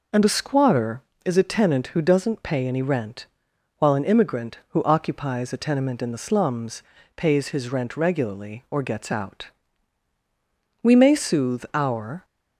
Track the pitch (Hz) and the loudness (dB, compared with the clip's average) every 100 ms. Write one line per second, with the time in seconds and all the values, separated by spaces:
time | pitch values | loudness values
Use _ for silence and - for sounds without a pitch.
0 | _ 208 208 - - 277 277 139 110 113 | _ 2 4 2 0 2 4 4 0 -8
1 | _ _ 185 180 185 - 202 135 - 165 | _ _ 0 0 0 2 2 2 0 -2
2 | 156 185 226 220 - 143 127 131 131 131 | 2 2 2 -6 -4 -2 -2 -2 -2 -2
3 | 107 - - _ _ _ _ _ 151 139 | -4 -14 -20 _ _ _ _ _ 2 2
4 | 143 226 185 123 117 - _ 170 - 156 | 2 2 2 -2 -8 -14 _ -2 2 0
5 | - - 143 123 123 131 - 143 135 120 | 0 -6 -4 -4 -6 -6 -4 -2 -2 -4
6 | 120 117 - 208 160 120 113 - _ _ | -6 -8 -2 0 0 -2 -8 -12 _ _
7 | _ - 165 147 135 147 120 127 120 - | _ -4 0 0 0 -6 -4 -4 -4 -2
8 | 170 160 113 98 104 110 _ 147 127 107 | -2 0 -4 -6 -12 -14 _ -6 -4 -8
9 | - 110 98 _ - _ _ _ _ _ | -6 -8 -8 _ -20 _ _ _ _ _
10 | _ _ _ _ _ _ _ _ 233 247 | _ _ _ _ _ _ _ _ 4 8
11 | 262 294 - 160 127 123 - 147 139 117 | 8 4 0 0 0 -4 -6 -2 -2 -4
12 | 107 170 _ _ _ | -6 -12 _ _ _